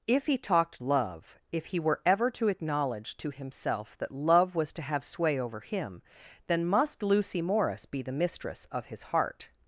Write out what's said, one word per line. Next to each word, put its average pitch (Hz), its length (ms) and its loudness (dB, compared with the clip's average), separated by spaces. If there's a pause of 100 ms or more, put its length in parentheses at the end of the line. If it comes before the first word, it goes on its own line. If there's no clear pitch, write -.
If 262 200 2
he 277 120 2
talked 170 420 0
love, 123 580 -2 (120)
if 165 160 -4
he 180 120 -4
were 156 260 0
ever 196 260 4
to 226 180 0
acknowledge 147 680 -2
to 151 140 -6
himself 131 680 -4
that - 120 -4
love 170 440 4
was 160 180 0
to 156 100 -8
have 143 200 -2
sway 156 360 0
over 113 220 -4
him, 113 420 -6 (440)
then 170 180 2
must 214 380 2
Lucy 202 380 2
Morris 170 440 0
be 139 160 -6
the 127 120 -6
mistress - 580 -2
of 127 160 -6
his - 180 -8
heart. - 460 -2 (160)